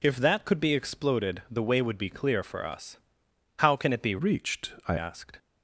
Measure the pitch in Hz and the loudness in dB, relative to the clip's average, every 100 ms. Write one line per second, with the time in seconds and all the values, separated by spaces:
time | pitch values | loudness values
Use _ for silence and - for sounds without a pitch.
0 | 147 123 139 202 - 170 156 143 - - | 2 4 2 2 0 0 2 0 -2 -2
1 | 143 123 98 90 - 117 110 127 120 101 | 0 2 0 -4 -6 -4 2 2 2 -2
2 | 98 - 139 110 - 95 85 69 - - | -6 -2 0 0 -2 -8 -8 -10 -14 -20
3 | _ _ _ _ _ - 151 143 143 120 | _ _ _ _ _ 2 4 4 0 0
4 | 113 95 185 185 - - - - - 82 | -2 0 0 -2 -4 -8 -10 -10 -4 -2
5 | 85 - - - _ _ | -4 -10 -20 -20 _ _